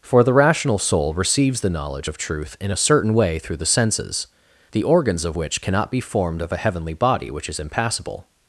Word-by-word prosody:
For 125 Hz, -2 st, +5 dB
the 130 Hz, -, +2 dB
rational 145 Hz, -4 st, +4 dB
soul 80 Hz, -4 st, 0 dB
receives 130 Hz, -, +2 dB
the 100 Hz, -, 0 dB
knowledge 75 Hz, -3 st, -6 dB
of 75 Hz, -, -7 dB
truth 75 Hz, -2 st, -7 dB
in 100 Hz, +1 st, -5 dB
a -, -, -2 dB
certain 110 Hz, -2 st, +4 dB
way 110 Hz, -9 st, +2 dB
through 80 Hz, -, -8 dB
the -, -, -8 dB
senses, 115 Hz, -4 st, +1 dB, 0.4 s
the 105 Hz, -, -1 dB
organs 140 Hz, -, +2 dB
of 85 Hz, 0 st, -5 dB
which 80 Hz, -4 st, -3 dB
cannot 105 Hz, +5 st, -2 dB
be 130 Hz, 0 st, -1 dB
formed 85 Hz, -8 st, -3 dB
of 85 Hz, +1 st, -6 dB
a -, -, -1 dB
heavenly 85 Hz, -6 st, -3 dB
body 80 Hz, -, 0 dB
which -, -, -8 dB
is -, -, -6 dB
impassible. 110 Hz, +10 st, -4 dB
100 Hz, 210 wpm, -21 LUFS, 80-120 Hz, 0.4 s, For